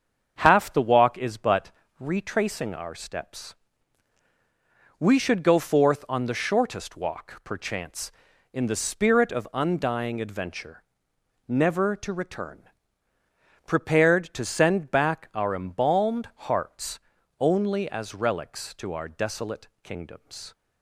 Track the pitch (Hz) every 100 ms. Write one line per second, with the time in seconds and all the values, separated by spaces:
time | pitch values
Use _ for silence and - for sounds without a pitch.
0 | _ _ _ - 156 196 - 151 113 120
1 | 120 - 127 110 113 98 - _ _ _
2 | 131 190 - 220 208 - 117 80 85 80
3 | - 87 - - - - _ _ _ _
4 | _ _ _ _ _ _ _ _ _ _
5 | 170 262 - 208 165 170 - 147 143 143
6 | - 127 123 120 - 214 247 98 - -
7 | 87 80 - - - 101 - 98 85 -
8 | - _ _ _ _ 131 120 110 - -
9 | 214 233 233 123 104 127 156 175 135 120
10 | 120 117 110 101 90 - 78 82 _ _
11 | _ _ _ _ - 127 160 170 196 202
12 | - 180 180 - 82 - _ _ _ _
13 | _ _ _ _ _ _ - 160 - 156
14 | 160 175 165 - 113 - 160 196 147 135
15 | 151 160 - 107 101 95 92 90 131 180
16 | 214 233 226 _ - 107 - - - -
17 | _ _ _ _ 143 185 202 196 196 110
18 | 104 98 117 90 76 - - - 101 82
19 | 82 80 107 - 107 - - _ - 87
20 | 85 - _ - - _ _ _